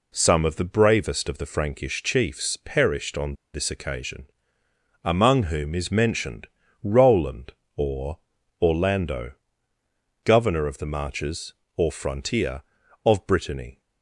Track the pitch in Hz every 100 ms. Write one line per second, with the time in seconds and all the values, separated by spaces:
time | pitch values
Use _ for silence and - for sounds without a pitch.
0 | _ - - 85 80 - 90 107 107 110
1 | 82 71 - 69 73 - 76 71 - -
2 | - 131 92 - - - - 156 123 71
3 | - - 73 69 _ 76 - 71 - 65
4 | 64 - - _ _ _ _ _ _ _
5 | - 87 120 135 87 78 73 87 85 101
6 | 113 - 67 53 - _ _ _ 101 113
7 | 131 101 69 64 65 _ _ - 71 67
8 | 69 78 _ _ _ _ 85 80 95 98
9 | 87 62 60 - _ _ _ _ _ _
10 | _ _ - 113 117 82 73 71 76 73
11 | 71 - 71 82 - _ _ - 80 -
12 | 73 69 - 117 73 67 _ _ _ _
13 | 117 101 - 95 - 67 60 - _ _